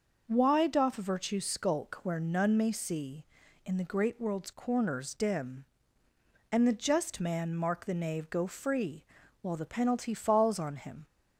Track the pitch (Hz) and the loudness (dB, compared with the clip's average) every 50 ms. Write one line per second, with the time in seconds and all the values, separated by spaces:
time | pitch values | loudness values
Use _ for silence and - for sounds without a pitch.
0 | _ _ _ _ _ - 226 240 254 262 294 311 320 320 - 294 262 262 - - | _ _ _ _ _ 0 2 4 6 6 6 6 4 4 4 2 2 2 0 -4
1 | 190 196 190 180 - - 208 196 - - - - - 196 160 147 - _ - - | -4 -4 -4 -4 -2 -4 -4 -2 -2 -4 -6 -2 0 0 0 0 -4 _ -14 -6
2 | _ 196 170 165 165 165 170 180 196 208 214 220 220 226 214 - - - 175 156 | _ -4 -2 -2 -2 0 2 4 4 4 4 4 2 0 -2 -4 -4 -4 -4 -4
3 | 143 135 135 156 - _ _ _ _ - _ _ _ - 185 185 180 165 - 196 | -4 -6 -10 -14 -16 _ _ _ _ -20 _ _ _ -4 -4 -4 -4 -2 0 0
4 | 208 233 - - 226 214 202 196 180 - _ - - - 240 247 226 180 139 127 | 0 0 0 -2 -4 -4 -4 -4 -6 -10 _ -10 -4 -2 0 2 2 0 -2 -4
5 | 135 - - _ 214 208 196 156 131 127 131 131 135 _ _ _ _ _ _ _ | -6 -10 -4 _ -2 0 0 -2 -4 -6 -10 -14 -16 _ _ _ _ _ _ _
6 | _ _ _ _ _ _ _ _ _ _ - 233 240 247 226 214 - 285 285 339 | _ _ _ _ _ _ _ _ _ _ 2 4 6 4 4 2 2 2 2 2
7 | 339 - - - 180 170 170 165 165 165 165 165 165 165 175 - - - 180 170 | 2 -2 -6 -4 -4 -2 -2 -2 -2 -2 -2 0 0 0 -2 -2 -4 -4 -2 -2
8 | 170 160 156 160 156 - - 175 175 190 - - - 277 269 262 220 151 147 156 | -2 -2 -4 -4 -6 -2 -2 -2 -2 -2 -6 -6 -4 -2 0 0 -2 -4 -6 -10
9 | _ _ - - - _ _ _ - 185 170 156 160 - - 233 247 247 247 240 | _ _ -20 -20 -20 _ _ _ -6 -6 -4 -4 -6 -6 -2 0 2 2 0 0
10 | - 240 214 - - 226 214 214 220 226 208 180 160 147 143 131 - 143 143 147 | -2 -6 -6 -2 2 4 6 6 6 4 2 -2 -4 -6 -6 -8 -12 -14 -14 -14
11 | 151 _ _ _ _ _ _ | -18 _ _ _ _ _ _